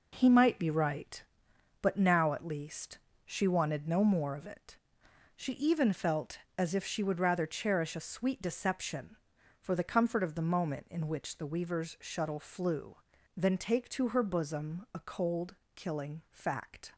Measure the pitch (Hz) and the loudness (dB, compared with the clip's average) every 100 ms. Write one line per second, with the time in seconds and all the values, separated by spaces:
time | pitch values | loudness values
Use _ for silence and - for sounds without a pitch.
0 | _ - 254 247 247 - 165 156 151 143 | _ 4 8 8 8 4 0 2 0 -2
1 | - - - _ _ _ _ _ 196 - | -10 -16 -18 _ _ _ _ _ 0 4
2 | 185 175 160 147 165 147 147 - - - | 4 6 4 0 -6 -8 -8 -14 -16 -18
3 | _ _ - - 190 175 151 151 151 170 | _ _ -14 0 2 2 2 -2 0 2
4 | 214 180 143 143 175 - - - _ _ | 4 2 0 -6 -10 -18 -20 -20 _ _
5 | _ _ _ _ - - 294 320 240 180 | _ _ _ _ -8 -2 2 4 4 2
6 | 175 156 123 - _ - 175 190 - - | 0 0 -4 -14 _ -4 -2 -2 -2 -4
7 | 196 175 180 180 160 - 214 185 160 160 | -2 0 2 2 -2 -4 0 0 0 -6
8 | - - 254 262 175 - 190 - - 170 | -10 -6 -6 -4 -8 -2 -4 -2 -6 -8
9 | 165 - _ _ _ _ - 175 - 233 | -12 -20 _ _ _ _ -2 -2 2 2
10 | 233 220 180 156 165 180 165 139 - 170 | 2 0 -2 -2 0 0 -2 -6 -8 -6
11 | 156 151 - - 151 165 170 170 165 - | -4 -4 -6 -10 -6 -4 -2 -4 -4 -10
12 | - - 156 151 - - 180 151 - - | -10 -4 -4 -4 -10 -4 -2 -2 -6 -18
13 | _ _ _ - 185 185 - 240 - - | _ _ _ 0 0 2 0 0 0 -2
14 | 247 240 214 170 147 151 151 170 214 165 | 0 2 2 0 -2 -4 -6 -8 -10 -14
15 | - - 170 170 180 - _ - - 151 | -12 -2 -2 -2 -6 -12 _ -10 -6 -4
16 | 143 156 _ - 175 131 - - - | -6 -10 _ -6 -4 -4 -8 -20 -20